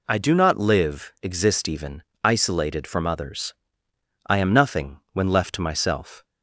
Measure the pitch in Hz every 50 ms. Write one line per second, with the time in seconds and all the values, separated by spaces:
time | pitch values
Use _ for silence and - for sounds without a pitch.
0 | _ - 110 104 98 139 165 180 185 185 - 104 104 104 107 98 85 76 73 67
1 | - - _ _ - 95 90 85 92 107 101 - - - 78 73 76 71 67 82
2 | _ _ _ _ - 107 117 110 - - 92 85 76 76 73 78 71 - - 90
3 | 82 85 82 78 73 67 - - - - _ _ _ _ _ _ _ _ _ _
4 | _ _ _ _ _ - 98 98 95 92 104 135 143 131 - 82 71 69 71 -
5 | _ _ _ 95 95 95 92 95 90 - - - 90 80 78 - - 92 78 67
6 | - - - - _ _ _ _